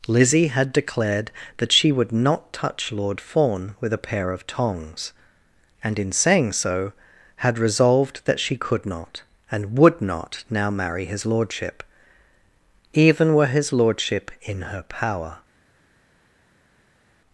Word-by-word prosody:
Lizzie 130 +8 +5
had 135 -2 -1
declared 110 -7 -1 0.3
that - - -3
she 155 - +8
would 120 -4 0
not 130 +8 0
touch - - -5
Lord 100 -2 -5
Fawn 105 - -1
with 115 -1 -4
a 110 - -4
pair 100 -4 -4
of 95 - -10
tongs, 90 -11 -5 0.7
and 110 -1 -3
in 95 -2 -4
saying 160 - +4
so 95 +2 -2 0.4
had 120 -2 0
resolved 125 +4 +3
that - - +1
she - - -1
could - - -3
not 85 -4 -10 0.3
and 105 +2 -5
would 165 +2 +7
not 85 -5 -6
now 105 -2 -1
marry 95 -2 -4
his 100 +2 -7
lordship 115 -2 -3 1.1
even 160 0 +6
were 150 -1 +5
his 145 +3 0
lordship 115 -4 0
in 95 -3 -9
her 95 0 -10
power. 90 -9 -6
110 Hz, 135 wpm, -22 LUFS, 100-135 Hz, 1.1 s, she